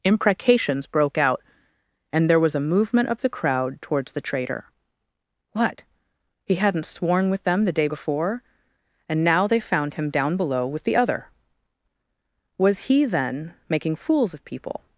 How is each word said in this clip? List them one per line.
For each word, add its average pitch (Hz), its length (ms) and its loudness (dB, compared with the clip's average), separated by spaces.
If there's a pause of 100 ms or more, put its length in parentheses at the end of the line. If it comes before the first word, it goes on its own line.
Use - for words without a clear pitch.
Imprecations 196 840 2
broke 151 300 0
out 139 240 2 (720)
and 160 160 2
there 165 100 4
was 160 160 2
a 143 40 0
movement 214 500 0
of 233 120 -4
the 254 80 -2
crowd 131 520 -4
towards 139 300 -4
the 147 100 -8
traitor. 127 440 -6 (880)
What! - 300 -2 (640)
he 185 100 0
hadn't 175 300 0
sworn 180 440 0
with 190 140 -4
them 185 200 0
the 202 80 0
day 151 160 0
before, 151 580 -4 (640)
and 160 160 0
now 170 240 4
they 226 120 2
found 147 360 -2
him 151 140 -4
down 143 280 0
below 135 280 -2
with 143 180 -6
the - 120 0
other! 226 320 0 (1300)
Was 196 300 2
he, 277 180 4
then, 151 480 -2 (160)
making 160 260 0
fools 277 380 0
of - 120 -18
people? - 360 -10 (160)